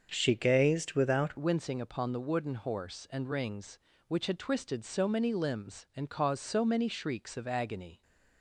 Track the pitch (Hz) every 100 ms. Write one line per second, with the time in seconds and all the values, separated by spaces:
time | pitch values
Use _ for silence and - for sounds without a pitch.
0 | - - - 110 123 131 143 160 - 135
1 | 135 135 151 - 156 170 - 127 117 -
2 | 123 123 127 165 147 123 127 104 90 -
3 | - 135 131 143 117 104 - - _ _
4 | _ 165 - 180 - 269 - 123 - -
5 | 196 220 233 208 151 117 98 - - -
6 | 143 - 147 139 - 214 226 233 233 -
7 | 160 117 - - 117 123 117 104 87 82
8 | _ _ _ _